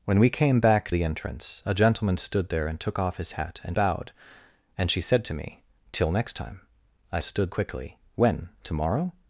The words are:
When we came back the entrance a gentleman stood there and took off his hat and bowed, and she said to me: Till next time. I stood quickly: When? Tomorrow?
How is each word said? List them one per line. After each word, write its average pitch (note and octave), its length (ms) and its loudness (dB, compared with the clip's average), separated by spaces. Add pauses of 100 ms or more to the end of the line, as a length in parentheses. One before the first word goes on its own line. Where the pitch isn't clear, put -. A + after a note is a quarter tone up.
When G2 140 4
we A#2+ 100 8
came C3+ 300 4
back A2 320 4
the F2 120 2
entrance - 600 -6
a G#2 100 0
gentleman G#2 440 4
stood - 320 -2
there D#2+ 180 -2
and D#2+ 120 -6
took - 180 -4
off F#2 180 -2
his E2+ 160 -6
hat D#2+ 320 -8
and F2+ 140 -4
bowed, F2+ 400 0 (680)
and F#2 140 0
she F#2 100 0
said A#2+ 240 2
to F2 100 -6
me: - 260 -10 (320)
Till D#2+ 180 0
next G#2 240 -2
time. - 260 -10 (520)
I E2+ 80 -2
stood F#2 320 -2
quickly: - 480 -6 (160)
When? G#2 360 0 (120)
Tomorrow? F#2 500 0 (180)